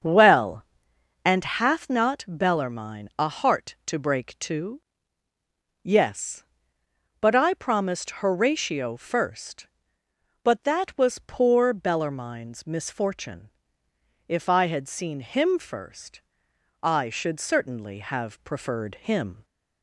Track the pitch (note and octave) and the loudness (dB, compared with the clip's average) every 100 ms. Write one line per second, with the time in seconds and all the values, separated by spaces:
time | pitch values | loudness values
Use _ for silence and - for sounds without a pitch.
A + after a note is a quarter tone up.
0 | E3 F3+ G#3+ C#3+ G#2 D#2+ _ _ _ _ | 6 8 10 8 4 -8 _ _ _ _
1 | _ _ F#3 F#3 - - A#3+ D#4+ - B3 | _ _ 2 2 0 0 0 0 -2 0
2 | A#3 C#4+ - D#3+ F#3 E3 B2+ A#2 G#2+ G#2+ | 0 -2 -10 -2 0 2 -2 -6 -10 -10
3 | G#2 - D3+ - C4+ F#3+ - - - D#3+ | -12 -4 -4 0 2 2 -2 -16 -8 -4
4 | C#3+ C3+ A#2+ - - D#3 F#3 C#4 _ _ | -2 -2 -4 -14 -8 -6 -6 -12 _ _
5 | _ _ _ _ _ _ _ _ E3+ G#3 | _ _ _ _ _ _ _ _ 4 4
6 | B2+ G2+ - - _ _ _ _ _ _ | 4 -2 -12 -14 _ _ _ _ _ _
7 | _ _ G#3+ B3 D#4+ F#4 - G#3+ F#3+ F3+ | _ _ 4 4 2 0 0 0 0 -4
8 | - - G3 F3+ B3 D#4 - C#3+ B2 A#2+ | -8 -2 0 2 0 0 -4 -4 -4 -8
9 | - B3 G3+ - - - - _ _ _ | -4 -2 -2 -6 -18 -18 -20 _ _ _
10 | _ _ _ _ A#3+ A#3 C#4+ D#4+ F#4+ - | _ _ _ _ 0 2 0 0 -2 0
11 | B3+ - - - B3 A#3+ B3 G#3 F3+ E3 | 0 0 -16 0 4 4 2 0 -2 0
12 | D3+ C3+ A#2+ A#2 A#2 A#2 - D#3+ - - | -2 -6 -10 -10 -12 -14 -8 -6 -8 -4
13 | G3 F#3+ - E2+ G#2 _ _ _ _ _ | -4 -4 -12 -14 -18 _ _ _ _ _
14 | _ _ - E3 - F3+ F3+ D#3 C3+ - | _ _ -6 -4 2 2 2 -2 -6 -8
15 | E3+ C#3+ B2 B3+ E4+ F4+ - G2+ F#2 - | -8 -8 -4 0 0 0 -4 -12 -12 -18
16 | - - _ _ _ _ _ _ - D#3 | -20 -20 _ _ _ _ _ _ 0 2
17 | A#2+ - E3+ D#3 - D#4+ C3+ A#2+ G#2 G2+ | 0 -4 -4 -4 0 0 0 -8 -8 -12
18 | - C3 A#2 - - D3 - A#2 G#2+ - | -6 -4 -4 -10 -10 -8 -4 -4 -6 -8
19 | - G#3 G#2 G2+ _ _ _ _ | -2 -2 -2 -10 _ _ _ _